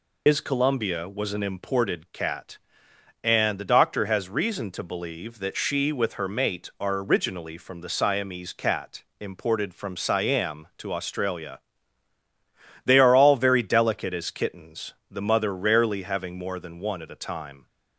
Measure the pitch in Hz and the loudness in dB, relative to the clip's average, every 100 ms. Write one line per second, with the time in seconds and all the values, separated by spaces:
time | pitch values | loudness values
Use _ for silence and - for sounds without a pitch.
0 | _ _ 151 147 - 127 131 135 104 85 | _ _ 2 2 0 2 2 2 -2 -4
1 | 87 101 104 104 101 92 - 127 107 85 | -4 -6 -4 -2 -4 -6 -2 0 2 -2
2 | 82 - 87 73 - - _ _ _ _ | -8 -4 -4 -4 -10 -20 _ _ _ _
3 | _ _ 117 113 107 98 101 123 160 127 | _ _ 0 2 2 -2 4 4 4 0
4 | 104 107 92 113 220 190 107 - 87 90 | 0 0 0 -4 -4 -4 -6 -6 -6 -6
5 | 87 82 101 - 95 - - 143 143 139 | -6 -8 -10 -6 -4 -2 -2 0 -2 0
6 | 113 - 95 110 131 90 - _ 101 98 | -2 -2 -4 -2 -2 -4 -12 _ -2 -2
7 | 98 92 - 90 80 82 - 87 87 - | -4 -8 -8 -6 -10 -12 -12 -12 -8 -2
8 | 110 101 98 90 90 - 123 82 73 - | 0 -2 -4 -8 -10 -4 -2 -2 -6 -18
9 | _ _ 101 95 120 110 98 - 98 92 | _ _ -12 -6 -2 0 -2 -6 -8 -6
10 | - 101 107 135 87 76 78 - 101 87 | 0 0 2 0 -2 -6 -16 -12 -6 -6
11 | - - 101 87 76 67 _ _ _ _ | -6 -2 -2 -2 -8 -14 _ _ _ _
12 | _ _ _ _ _ _ - - 127 135 | _ _ _ _ _ _ -20 -6 4 8
13 | 127 127 143 135 127 127 - 117 113 107 | 8 10 8 6 4 4 4 4 4 0
14 | 117 87 - - 110 87 80 80 - _ | -4 -4 -6 -2 -4 -4 -18 -14 -14 _
15 | _ 98 104 110 104 95 104 113 117 101 | _ -4 2 2 2 0 4 4 4 -2
16 | 92 98 90 90 90 92 85 85 101 90 | -4 -4 -4 -8 -6 -6 -8 -6 -6 -6
17 | 78 76 - 85 73 69 _ _ _ | -8 -10 -8 -8 -8 -14 _ _ _